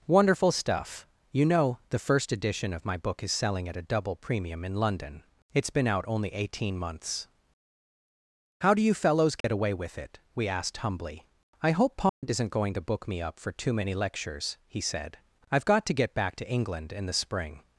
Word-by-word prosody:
Wonderful 190 0 +7
stuff. - - -2 0.2
You 140 +2 +4
know, 155 -7 +4
the 125 - +1
first 140 -2 +2
edition 105 -4 -1
of 85 - -9
my 95 -3 -2
book 80 - -4
is - - -2
selling 95 -3 0
at 85 - -8
a 90 - -7
double - - -1
premium 85 -6 -4
in 95 +1 -5
London. 85 -9 -2 0.3
It's 140 - +2
been 140 -5 +2
out 95 -4 +1
only 110 -4 -2
eighteen 105 0 -3
months." 85 -3 -4 1.3
"How 195 +3 +8
do 215 - +2
you 215 -1 +5
fellows 155 -2 +4
get 115 - -2
away 105 -1 +1
with 90 -2 -8
it?" - - -13 0.2
we 115 -3 -1
asked 90 -3 -2
humbly. 85 -7 -6 0.3
"I 160 - +4
hope 240 +12 +3
Pond 190 -10 +1
isn't 120 -2 0
going 105 -2 0
to 95 -4 -6
book 105 -3 -3
me 90 -5 -4
up 80 -1 -6
for - - -5
too 130 - -2
many 100 -3 -1
lectures," 100 0 -3
he - - -6
said. - - -3 0.3
"I've 140 +1 +3
got 210 0 +5
to - - 0
get 125 -5 +2
back 100 -4 -1
to - - -8
England 95 -10 -3
in 100 -1 -6
the 90 - -5
spring. 80 -6 -2
105 Hz, 200 wpm, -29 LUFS, 90-135 Hz, 1.3 s, How